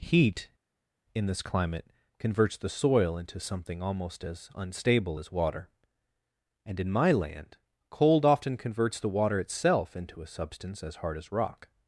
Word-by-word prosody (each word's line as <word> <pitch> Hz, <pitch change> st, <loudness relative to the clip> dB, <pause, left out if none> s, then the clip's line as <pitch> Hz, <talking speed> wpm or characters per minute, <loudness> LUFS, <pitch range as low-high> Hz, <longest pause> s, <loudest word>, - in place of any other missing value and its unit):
Heat, 160 Hz, -, +4 dB, 0.7 s
in 110 Hz, -2 st, -1 dB
this 95 Hz, -1 st, -2 dB
climate, 85 Hz, -3 st, -3 dB, 0.3 s
converts 110 Hz, -2 st, +2 dB
the 95 Hz, -, -5 dB
soil 100 Hz, -, +3 dB
into 85 Hz, +3 st, -10 dB
something 90 Hz, -3 st, -7 dB
almost 90 Hz, -2 st, -5 dB
as 85 Hz, -1 st, -10 dB
unstable 95 Hz, -2 st, +1 dB
as 75 Hz, -, -12 dB
water; -, -, -2 dB, 1.0 s
and 95 Hz, -2 st, -8 dB
in 95 Hz, 0 st, -3 dB
my 170 Hz, -, +5 dB
land 75 Hz, -, -3 dB, 0.3 s
cold 155 Hz, 0 st, +6 dB
often 145 Hz, -3 st, +5 dB
converts 115 Hz, 0 st, -2 dB
the -, -, -2 dB
water 105 Hz, 0 st, +1 dB
itself 90 Hz, -, +1 dB
into 90 Hz, -2 st, -11 dB
a 80 Hz, -, -12 dB
substance 95 Hz, +4 st, -10 dB
as 80 Hz, +3 st, -9 dB
hard 80 Hz, -3 st, -5 dB
as 80 Hz, +1 st, -14 dB
rock. -, -, -3 dB
95 Hz, 155 wpm, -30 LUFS, 85-110 Hz, 1.0 s, cold